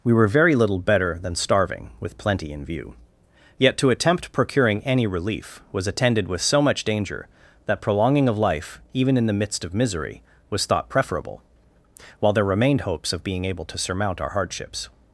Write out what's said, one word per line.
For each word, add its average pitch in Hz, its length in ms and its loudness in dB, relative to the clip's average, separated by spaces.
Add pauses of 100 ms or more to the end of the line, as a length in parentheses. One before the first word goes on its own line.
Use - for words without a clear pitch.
We 120 100 4
were 113 140 6
very 151 280 4
little 104 240 2
better 90 420 2
than 87 140 -6
starving, - 640 -2
with - 180 -10
plenty 92 340 -2
in 73 140 -10
view; 76 300 -10 (640)
yet 131 180 4
to 131 140 4
attempt 170 400 0
procuring 117 500 2
any 131 240 0
relief 92 560 -6 (100)
was 98 160 -4
attended 110 400 0
with 87 140 -4
so - 180 2
much 143 240 0
danger, 104 440 -4 (400)
that 101 140 -2
prolonging 127 460 2
of 113 80 0
life, 95 460 -2 (140)
even 131 200 2
in 117 120 2
the 104 120 0
midst - 240 -4
of 85 120 -10
misery, 87 480 -4 (260)
was 101 160 -4
thought - 240 -2
preferable, - 540 -4 (760)
while 104 140 2
there 107 100 2
remained 107 380 2
hopes 92 320 -6
of 87 120 -8
being 92 200 -4
able 92 220 -6
to - 120 -12
surmount 92 440 -4
our 69 80 -4
hardships. - 580 -6 (260)